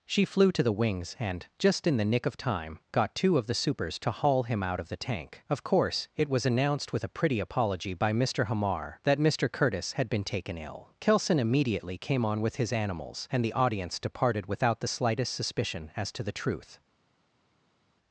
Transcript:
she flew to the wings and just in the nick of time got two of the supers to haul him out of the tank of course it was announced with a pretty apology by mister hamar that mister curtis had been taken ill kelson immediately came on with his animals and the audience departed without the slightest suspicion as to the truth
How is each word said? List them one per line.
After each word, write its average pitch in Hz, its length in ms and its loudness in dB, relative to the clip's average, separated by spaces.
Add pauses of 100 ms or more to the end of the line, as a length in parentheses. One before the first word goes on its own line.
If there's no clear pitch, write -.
she 202 200 2
flew 190 280 4
to 147 100 2
the 117 80 4
wings 98 480 0
and 92 260 -4 (140)
just - 260 2
in 151 120 4
the 104 80 2
nick 117 200 2
of 131 100 -2
time 85 440 -4 (120)
got 110 240 2
two 185 220 4
of 110 100 0
the 120 60 -2
supers - 460 -2
to 123 120 -2
haul 131 320 2
him 113 200 0
out 90 160 -2
of 87 100 -8
the - 80 -6
tank - 520 -8
of - 140 -2
course 139 520 0
it 151 140 0
was 131 160 0
announced 135 460 0
with 120 120 -2
a - 60 -6
pretty 135 300 0
apology 98 540 -2
by 107 180 2
mister 123 340 0
hamar 95 580 -2
that 143 160 4
mister 151 280 2
curtis 101 460 -2
had 127 160 -2
been 104 140 0
taken 92 340 -6
ill - 320 -12 (100)
kelson 202 400 4
immediately 113 580 2
came 127 280 0
on 107 160 0
with 110 140 0
his 120 180 -2
animals 98 580 -4
and 123 140 2
the 110 80 -2
audience 113 460 0
departed 107 480 0
without 113 320 0
the 123 80 -4
slightest 117 480 -2
suspicion 90 640 -6
as 104 160 -6
to 120 100 -8
the 98 100 -4
truth - 460 -6 (1300)